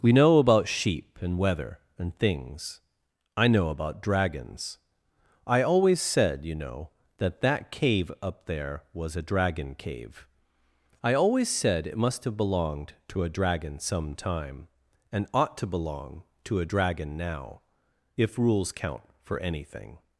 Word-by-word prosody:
We 120 - +7
know 150 +5 +10
about 115 -7 +7
sheep, - - -2
and 90 0 -2
weather, 90 -6 -1 0.2
and 90 -1 -6
things; 90 - -2 0.6
I 115 +3 +7
know 105 -8 +5
about 75 +5 -6
dragons. 95 -11 -2 0.7
I 125 +1 +4
always 180 +4 +5
said, 80 - +2
you 80 -1 -6
know, 70 -6 -10 0.3
that - - -3
that - - +1
cave 105 - +1
up - - -8
there 70 -1 -6
was 80 -2 -7
a 85 - -3
dragon 80 -6 -1
cave. - - -12 0.8
I 120 - +3
always 225 - +4
said 90 - +2
it 100 +4 -7
must 125 +1 0
have 125 -5 -4
belonged 85 -7 -2
to 95 - -3
a 85 - -1
dragon 80 -4 -2
some 75 -3 -3
time, 75 -7 -6 0.4
and 100 -1 -2
ought - - +3
to - - -3
belong 75 -5 -7 0.2
to - - -1
a 85 - -1
dragon 80 -4 -1
now, 80 -7 -7 0.6
if 115 +1 0
rules 105 -7 +2
count - - -7 0.2
for - - -5
anything. 80 -5 -8
90 Hz, 150 wpm, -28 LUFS, 80-110 Hz, 0.8 s, know